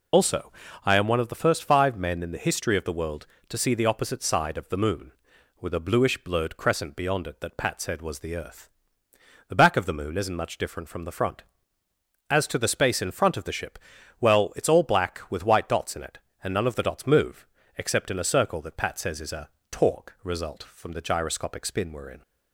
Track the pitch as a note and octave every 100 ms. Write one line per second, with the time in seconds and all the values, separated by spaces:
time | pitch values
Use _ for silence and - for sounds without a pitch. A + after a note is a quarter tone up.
0 | _ F#3 - D#2 - - - - - G2
1 | G#2 A#2+ A2+ - D#3+ D#3+ - C#3+ C#3 G#2+
2 | F2 F2 E2+ E2 E3 E3 - G2 - E2+
3 | D#2+ D2+ - _ _ A#2 C3+ A#2 A2 A2
4 | - B2 - F#2 D#2 D#2 - F#2 G#2+ D#2
5 | C2 _ _ _ _ _ F2+ E2+ E2+ A#2
6 | C3 - F2+ F2 D#2+ - A#2+ A2+ D#2+ C#2+
7 | F2+ F#2+ D#2 - E2+ - G#2 - - D#2+
8 | D#2+ D2 D#2+ E2+ - - - _ _ _
9 | _ _ _ - _ G2+ E3+ C3 F#2+ D2+
10 | D2 F2 F#2+ E2+ E2 - F2+ - E2 F#2
11 | E2+ - G#2 - _ _ _ _ _ _
12 | _ _ _ D3+ - B2+ A2+ - C3 -
13 | F#2+ - G3 G#2+ F2+ - - - - -
14 | - _ A2+ G#2+ G2+ - - D#3+ E3+ G2+
15 | F2+ - - F#2 G#2 G#2+ - A2+ - -
16 | C2+ - _ _ F#2+ F#2+ A#2+ A2+ G2 -
17 | - D3 C2 - _ _ _ - - A#2
18 | - F#2 F2 C#3+ A2 E2+ D#2 - F#2 -
19 | F#2 D#2 D#2 D#2 - _ _ - B2+ -
20 | - _ F2+ E2+ E2 - - - F2 E2
21 | - E2+ D#2+ - - - - - E2+ D2+
22 | C2+ C2 _ _ _